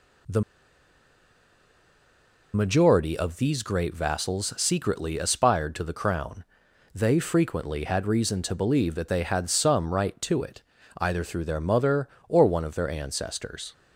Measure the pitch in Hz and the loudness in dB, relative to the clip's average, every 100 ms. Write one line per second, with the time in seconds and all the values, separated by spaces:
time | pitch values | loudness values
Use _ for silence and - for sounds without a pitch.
0 | _ _ - 107 - _ _ _ _ _ | _ _ -2 -2 -2 _ _ _ _ _
1 | _ _ _ _ _ _ _ _ _ _ | _ _ _ _ _ _ _ _ _ _
2 | _ _ _ _ _ 104 101 135 170 98 | _ _ _ _ _ 0 2 6 8 6
3 | 80 80 87 82 135 143 110 92 85 82 | 4 -2 -4 0 -2 0 -2 -2 -2 -2
4 | 78 76 - 95 - - - 180 - - | -2 -2 -2 -4 -4 -4 -2 0 -2 -2
5 | 80 78 82 - 127 95 78 - 82 - | -4 -4 -2 2 2 2 -2 -6 -8 -2
6 | 107 85 69 - - _ _ _ _ 95 | -2 -2 -6 -12 -18 _ _ _ _ -2
7 | 113 151 - 165 160 85 - 73 - 95 | 2 2 2 0 2 -2 -4 -4 -2 -2
8 | 101 113 110 98 - 90 101 143 90 80 | 2 0 2 -2 -4 -2 0 2 0 -2
9 | 82 90 85 92 87 - 156 131 82 95 | -2 -2 0 -2 0 0 2 2 0 0
10 | 98 - - 165 - - _ _ - - | -2 -4 -2 -2 -2 -12 _ _ -20 -4
11 | 87 87 85 90 80 78 82 117 139 143 | -2 0 -2 -4 -2 -2 2 2 2 0
12 | 135 - - 170 123 85 80 - 80 78 | -4 -16 0 4 6 4 -2 -4 -4 -4
13 | 69 - - - - - - - _ | -6 -6 -6 -8 -10 -12 -14 -16 _